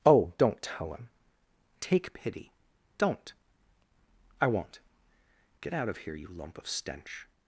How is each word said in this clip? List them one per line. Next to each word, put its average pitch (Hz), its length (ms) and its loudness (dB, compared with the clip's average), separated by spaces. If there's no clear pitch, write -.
"Oh, 104 320 8
don't 120 240 2
tell - 320 -8
him! - 160 -16
Take - 360 0
pity! - 380 -10
Don't." - 360 0
"I 139 80 2
won't. 104 320 -4
Get - 140 -6
out 135 140 -2
of 95 100 -6
here, 78 180 -10
you 78 140 -12
lump 80 300 -12
of - 80 -16
stench." - 640 -10